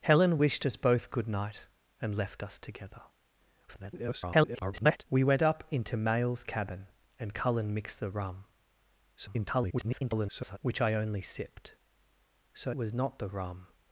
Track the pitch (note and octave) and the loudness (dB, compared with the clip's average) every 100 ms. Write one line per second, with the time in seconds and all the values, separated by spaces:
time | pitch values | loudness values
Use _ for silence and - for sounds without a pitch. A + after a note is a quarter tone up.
0 | - D#3 F3+ D#3+ D3 - C3+ - B2 B2 | 8 8 8 6 4 4 0 2 4 4
1 | - B2 A2 G#2 G#2 - - _ _ _ | 2 -4 -2 -2 -4 -8 -20 _ _ _
2 | A2 G#2 G2 - G2+ - - G#2 G2 - | -4 -2 -4 -6 -10 -10 -12 -12 -14 -16
3 | - _ _ _ _ _ - - G2+ - | -20 _ _ _ _ _ -20 -16 -14 -6
4 | A#2 - F2 A#2 D3+ A2+ F#2+ G2+ B2 - | -6 -4 2 4 4 0 -6 4 2 2
5 | - C3 C3 C3+ D#3+ D#3 - C3+ G#2+ A2 | 0 4 6 6 4 2 -4 -4 -2 0
6 | A2 A#2 B2 B2 - A2 G2+ F#2 G2 _ | 0 2 0 -2 -4 -4 -4 -8 -12 _
7 | _ _ G#2+ - B2+ A#2 G#2 G#2 G#2 - | _ _ -8 -2 0 2 0 -2 -4 -6
8 | G#2 G#2 F#2+ F#2 F#2+ _ _ _ _ _ | -4 -4 -6 -8 -16 _ _ _ _ _
9 | _ - - A2 G#2 B2+ A#2 B2 A2+ - | _ -16 -6 -4 -2 0 0 -2 -2 -2
10 | B2+ A2 G2+ - B2 G2 B2+ - A2+ A2 | -2 0 -2 -4 -8 -4 -2 2 2 2
11 | G#2+ G#2 - - - - - _ _ _ | 0 -4 -4 -8 -8 -12 -20 _ _ _
12 | _ _ _ _ _ - C3+ C3+ A2+ A#2 | _ _ _ _ _ -8 -6 -2 -2 0
13 | C3+ - G2 G2 F2+ F2+ F#2 _ _ | -2 -2 -6 -4 -6 -8 -16 _ _